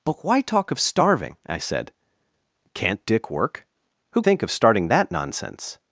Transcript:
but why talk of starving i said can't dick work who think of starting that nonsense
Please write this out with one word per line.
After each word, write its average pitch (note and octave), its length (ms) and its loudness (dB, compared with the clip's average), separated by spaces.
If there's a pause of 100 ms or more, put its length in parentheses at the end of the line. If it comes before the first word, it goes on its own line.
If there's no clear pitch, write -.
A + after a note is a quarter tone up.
but - 180 -4
why A#3+ 180 2
talk G#3 300 -2
of C#3+ 80 -2
starving E3+ 580 2 (100)
i E2+ 100 -6
said - 340 -4 (800)
can't G2 320 -4
dick A2 240 -2
work F2 380 -4 (440)
who A#3+ 100 0
think G3 220 2
of G2+ 80 -4
starting G#2 380 4
that E3+ 220 2
nonsense - 680 -8 (120)